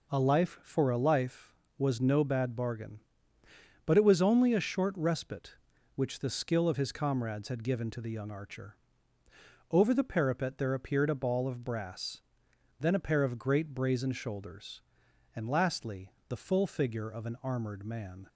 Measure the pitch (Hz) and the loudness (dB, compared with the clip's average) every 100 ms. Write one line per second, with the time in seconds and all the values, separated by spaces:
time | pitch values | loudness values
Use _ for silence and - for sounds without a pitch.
0 | _ 139 131 147 180 - - - 135 120 | _ 0 4 4 2 -4 -6 0 2 2
1 | 139 147 127 - - _ _ - 135 117 | 4 2 0 -8 -20 _ _ -2 -2 2
2 | 127 143 143 131 123 117 123 110 104 107 | 2 4 2 0 -2 -4 -4 -6 -10 -16
3 | _ _ _ _ _ - - _ - 170 | _ _ _ _ _ -20 -20 _ 4 6
4 | 208 175 185 240 247 220 - - 190 190 | 8 8 6 6 6 2 0 -2 -2 0
5 | 160 160 - 101 - - _ _ _ - | 0 0 -4 -12 -12 -20 _ _ _ -4
6 | 131 - 131 - - 170 170 139 135 - | -4 -2 -6 -6 -2 0 2 0 -4 -2
7 | 147 131 117 107 101 123 113 123 117 120 | -2 -2 -2 -6 -8 -6 -2 -2 -4 -6
8 | 113 110 104 101 101 - 101 - _ _ | -8 -8 -8 -10 -14 -14 -16 -18 _ _
9 | _ _ _ - - _ _ 165 214 254 | _ _ _ -20 -20 _ _ 4 4 2
10 | - 180 139 120 127 - 131 131 - 139 | 2 2 2 0 -4 -2 -2 -2 -2 0
11 | 147 143 127 123 131 120 120 117 92 87 | 0 0 -2 -2 -2 -6 -6 -6 -6 -10
12 | - - _ _ _ _ _ _ 160 190 | -12 -12 _ _ _ _ _ _ 0 0
13 | - 151 135 120 131 143 160 127 131 127 | 2 2 2 0 2 2 2 -2 0 2
14 | 131 127 117 101 87 92 - - _ _ | 0 -2 -6 -6 -10 -14 -16 -18 _ _
15 | _ _ _ - 110 147 180 - 117 95 | _ _ _ -8 -2 2 2 -2 -8 -8
16 | 95 _ _ 123 - 190 196 - 131 113 | -12 _ _ -10 -2 0 0 0 -2 -2
17 | 107 110 113 117 131 127 110 101 104 117 | -6 -8 -8 -6 -4 -2 -4 -6 -8 -8
18 | 98 92 92 | -10 -12 -16